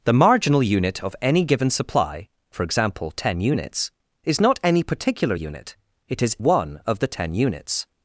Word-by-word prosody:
The 115 - +3
marginal 145 - +6
unit 95 -4 0
of 95 - -6
any 145 +9 +3
given 140 -5 +2
supply - - -1 0.2
for - - -4
example, 90 -3 -2
ten 85 - -3
units 130 +10 -2 0.3
is 160 +3 +1
not 260 +5 +4
any 170 -1 +3
particular 230 - -2
unit, 75 -5 -9 0.3
it 130 - -5
is 115 -2 +1
one 75 0 +1
of 115 -3 -1
the 135 - 0
ten 85 -8 -6
units. 125 -2 -2
120 Hz, 170 wpm, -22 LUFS, 90-150 Hz, 0.3 s, marginal